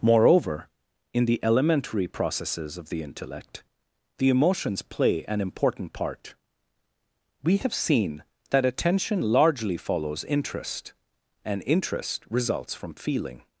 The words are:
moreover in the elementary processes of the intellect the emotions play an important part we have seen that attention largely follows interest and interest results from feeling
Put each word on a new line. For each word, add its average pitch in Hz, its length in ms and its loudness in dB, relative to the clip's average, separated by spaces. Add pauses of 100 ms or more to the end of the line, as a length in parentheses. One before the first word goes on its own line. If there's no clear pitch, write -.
moreover 113 640 6 (460)
in 123 120 4
the 117 180 2
elementary 117 640 2
processes 80 720 -4
of 78 120 -12
the 80 140 -4
intellect - 600 -12 (540)
the 135 120 4
emotions 131 540 2
play 104 420 0
an 104 160 -2
important 92 520 -2
part - 420 -8 (1080)
we 185 140 4
have - 160 -2
seen 92 500 0 (280)
that 135 140 2
attention 185 560 0
largely 117 560 2
follows 78 460 -4
interest - 680 -4 (500)
and 101 220 -2
interest - 640 -2
results 107 460 -2
from 85 180 -10
feeling 78 500 -6 (160)